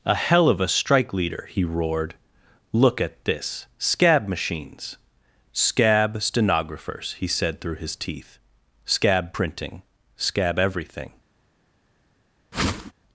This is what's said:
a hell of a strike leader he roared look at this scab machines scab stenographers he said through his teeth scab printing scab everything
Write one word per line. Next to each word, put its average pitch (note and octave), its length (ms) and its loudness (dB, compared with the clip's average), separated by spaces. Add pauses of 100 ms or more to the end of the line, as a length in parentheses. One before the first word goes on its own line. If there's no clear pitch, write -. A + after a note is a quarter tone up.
a G2+ 100 2
hell E3+ 340 4
of F#2 100 2
a F#2 80 0
strike - 460 2
leader E2+ 380 -4
he F#2+ 120 0
roared E2 520 -2 (580)
look A#2 260 4
at - 260 -4
this - 420 -6 (100)
scab D#3 500 2
machines E2+ 720 -6 (560)
scab A2 720 2
stenographers D#2+ 880 -2
he - 140 -4
said E2 340 -2
through E2 140 -4
his D#2 200 -8
teeth - 440 -10 (460)
scab F#2 500 0
printing E2 540 -6 (320)
scab F2 420 0
everything F2+ 560 -2 (2000)